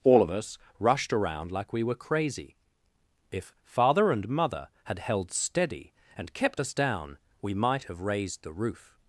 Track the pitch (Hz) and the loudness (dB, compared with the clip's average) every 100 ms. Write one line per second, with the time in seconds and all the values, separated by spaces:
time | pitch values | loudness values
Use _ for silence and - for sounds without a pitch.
0 | 131 123 82 98 - - - _ 107 139 | 10 8 8 0 -6 -16 -20 _ 2 2
1 | - 117 92 78 85 95 104 117 113 127 | 0 -2 -2 -4 -6 -8 -4 -4 -2 -4
2 | - 156 151 - 71 _ _ _ _ _ | -2 -2 -2 -6 -14 _ _ _ _ _
3 | _ _ _ 95 - _ _ - 123 165 | _ _ _ -10 -10 _ _ 2 4 4
4 | 208 123 98 147 160 73 71 _ - 101 | 2 0 -2 -2 -2 -4 -12 _ -10 -8
5 | - 104 90 - - - 170 73 - _ | -2 -2 -2 -6 -4 -2 -2 -6 -14 _
6 | _ - 85 - 269 - 139 - 139 98 | _ -14 -12 -4 -2 -2 -4 -2 0 -2
7 | 73 71 _ _ 101 101 120 131 - 87 | -6 -14 _ _ -4 0 2 0 -4 -6
8 | 98 101 98 - 80 80 117 104 - _ | -2 -2 -4 -8 -12 -6 -6 -6 -18 _